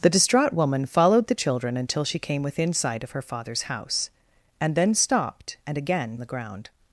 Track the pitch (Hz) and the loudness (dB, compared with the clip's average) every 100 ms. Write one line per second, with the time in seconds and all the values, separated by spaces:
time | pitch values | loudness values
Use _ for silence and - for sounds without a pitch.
0 | 180 185 - 247 285 165 147 135 135 - | 6 4 4 4 2 2 0 0 0 4
1 | 170 226 226 247 151 123 120 123 127 151 | 6 6 2 0 0 0 -2 -4 -2 -2
2 | 147 170 - 143 143 151 165 170 135 113 | -2 -4 -4 -4 -2 -2 -2 0 -2 -4
3 | 127 143 - 120 117 117 - 120 - - | -8 -10 -8 -10 -6 -8 -6 -8 -4 -6
4 | - _ _ _ _ _ 156 156 190 220 | -6 _ _ _ _ _ 0 2 2 2
5 | - 247 123 - - - - 147 143 180 | 2 0 0 -8 -18 -14 -6 -6 -2 -2
6 | 117 117 123 127 110 98 107 _ _ | -2 -8 -8 -8 -8 -12 -16 _ _